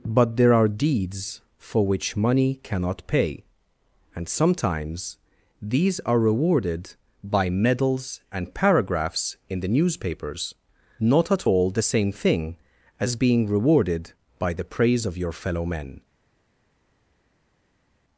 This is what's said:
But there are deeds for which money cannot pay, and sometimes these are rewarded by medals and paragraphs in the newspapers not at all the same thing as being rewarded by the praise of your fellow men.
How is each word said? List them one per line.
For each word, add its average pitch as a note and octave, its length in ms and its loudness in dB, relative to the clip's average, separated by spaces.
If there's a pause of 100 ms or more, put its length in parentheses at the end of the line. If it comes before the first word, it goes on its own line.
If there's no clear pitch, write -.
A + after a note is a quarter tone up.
But A#2 300 2
there A#2+ 180 6
are A2+ 140 6
deeds G#2 720 -2 (180)
for - 260 0
which F#2+ 320 -2
money C3 460 2
cannot F#2 420 -4
pay, G2+ 380 -2 (720)
and F2 120 -6
sometimes F2+ 920 -2 (440)
these D3+ 400 0
are A#2+ 180 0
rewarded A2 760 0 (280)
by G2+ 280 0
medals B2+ 720 0 (100)
and F#2 220 -8
paragraphs F#2+ 840 0 (100)
in F#2 120 -4
the F2+ 80 -4
newspapers G2 880 -2 (460)
not C#3+ 300 2
at F3+ 180 2
all F#2+ 240 2
the G#2+ 100 -2
same G#2 300 0
thing E2+ 440 -2 (440)
as B2 160 -2
being A#2 340 2
rewarded G#2 640 2 (260)
by F2+ 160 -2
the F2 100 -6
praise A#2+ 400 0
of F2+ 140 -4
your F2 140 -4
fellow E2+ 340 -4
men. C#2+ 340 -8 (2250)